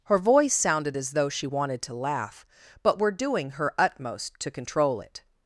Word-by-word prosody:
Her 205 -1 +5
voice 255 +8 +5
sounded 150 -2 +2
as 135 0 -4
though 145 -2 +2
she 140 - -4
wanted 140 -3 -3
to 120 - -7
laugh, 140 +4 -5 0.4
but - - +3
were 210 0 +3
doing 210 - -3
her 145 0 -3
utmost - - -1
to - - -5
control 140 +2 -1
it. - - -15
145 Hz, 185 wpm, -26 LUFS, 140-200 Hz, 0.4 s, Her